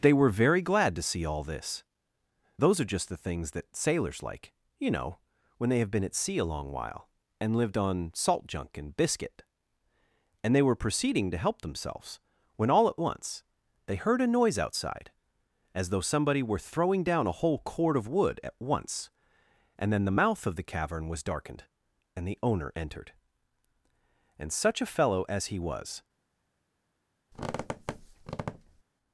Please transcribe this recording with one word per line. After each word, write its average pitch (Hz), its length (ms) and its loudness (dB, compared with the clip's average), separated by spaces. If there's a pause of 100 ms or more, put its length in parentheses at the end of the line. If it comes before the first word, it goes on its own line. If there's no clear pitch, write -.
They 147 120 8
were 139 160 8
very 127 340 4
glad 175 320 2
to 82 80 -4
see 85 220 -2
all 76 180 -2
this - 400 -8 (720)
(those 175 220 4
are 135 60 2
just 95 220 -4
the 87 100 -8
things 85 340 -4
that - 240 -10
sailors 151 460 -2
like, - 300 -12 (260)
you 269 140 -2
know, 73 260 -4 (400)
when 120 120 0
they 123 100 4
have 104 120 0
been 104 120 2
at - 120 -4
sea 196 220 -2
a 104 80 2
long 73 260 -4
while 60 380 -8 (300)
and 110 160 0
lived 113 220 2
on 92 360 0
salt - 340 0
junk - 300 -8
and 73 180 -10
biscuit), - 460 -2 (1000)
and 117 140 4
they 143 60 8
were 123 240 4
proceeding 120 460 0
to 87 60 -4
help 170 220 -2
themselves, - 600 -10 (360)
when 107 140 2
all 208 180 6
at - 100 -2
once - 460 -6 (440)
they 98 100 -2
heard 240 240 2
a 240 140 2
noise 226 220 2
outside, - 540 -4 (640)
as 90 140 -2
though 95 200 0
somebody 147 320 2
were 107 180 0
throwing 180 440 0
down 160 240 2
a 85 100 -2
whole 160 220 2
cord 160 380 0
of 107 100 -2
wood 143 340 0
at - 160 -10
once, - 520 -4 (680)
and 104 140 0
then 101 140 2
the 98 140 2
mouth 202 280 2
of 87 120 -2
the - 120 -8
cavern 80 400 -4
was 82 140 -6
darkened, 69 400 -6 (520)
and 87 120 -6
the 101 160 -6
owner 98 320 2
entered. - 380 -10 (1200)
And 78 160 -6
such - 260 0
a 254 120 -4
fellow 101 360 2
as 98 200 -4
he 104 100 -6
was 80 460 -6 (3000)